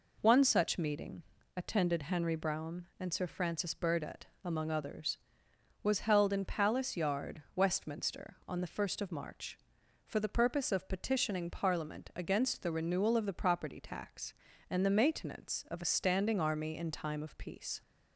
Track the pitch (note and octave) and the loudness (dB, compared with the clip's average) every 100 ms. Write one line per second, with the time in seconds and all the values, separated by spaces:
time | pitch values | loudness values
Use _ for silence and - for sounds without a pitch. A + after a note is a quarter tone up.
0 | _ - G#3+ B3+ C4+ G3 D#3+ - D#3 D3 | _ 2 6 8 6 4 2 0 -2 -2
1 | - F3+ - - _ - - - F3+ E3+ | -6 -10 -14 -20 _ -8 0 2 4 2
2 | D3 F3+ E3+ D#3+ D#3+ D3+ D#3+ F3 F3 _ | 0 0 2 0 -2 -2 -4 -8 -10 _
3 | F#3 - F3+ - E3+ E3 E3 - E3+ E3+ | -6 -2 -4 -2 -2 -2 -6 -2 0 0
4 | D#3 - - _ F3+ D#3+ D#3 D#3 D3 - | -2 -10 -16 _ -4 -2 0 -2 -2 -6
5 | - - _ _ _ _ _ _ G#3 G#3 | -6 -6 _ _ _ _ _ _ 0 0
6 | - G#3 G3+ G3 G3 - G#3 B3 C4 - | 4 6 6 2 -2 0 2 2 -2 -2
7 | D3+ C#3+ D#3 D3+ - - F#3+ - - D3+ | 0 -2 -4 -10 -8 2 2 2 -4 -6
8 | - - G1+ - - F3+ F3 - G3+ - | -6 -6 -14 -14 -6 -4 -2 -2 -2 -2
9 | F#3+ D#3 - - - - _ _ _ _ | -4 -4 -8 -10 -12 -12 _ _ _ _
10 | _ G#3+ G#3 - A#3+ - - F#3 - F#3 | _ -2 0 2 2 2 0 -2 -2 -6
11 | - C4 - F#3 E3+ - F#3+ F3 D#3 - | 0 0 0 -2 -4 0 2 2 -2 -8
12 | - - E3+ G3+ B3+ - F3 D#3+ E3 F3+ | -10 -8 0 2 2 0 -2 0 0 2
13 | G#3 A#3 G#3 - F#3+ F3 D3+ - - - | 2 2 0 0 0 2 -2 -8 -10 -10
14 | - - - - - - - F3+ G3 G3+ | -10 -12 -14 -14 -20 -20 -2 2 4 4
15 | C#4+ - D3 - - - - E3 F3 - | 4 0 -8 -8 -8 -8 -6 -6 -2 0
16 | F#3 F#3 G#3 G#3 D#3 D3+ D#3 D#3 E3+ - | 2 2 2 2 2 0 -2 -4 -4 -2
17 | D3+ D3+ D#3 - - - - - _ _ | -2 -2 -4 -8 -10 -8 -10 -10 _ _
18 | _ | _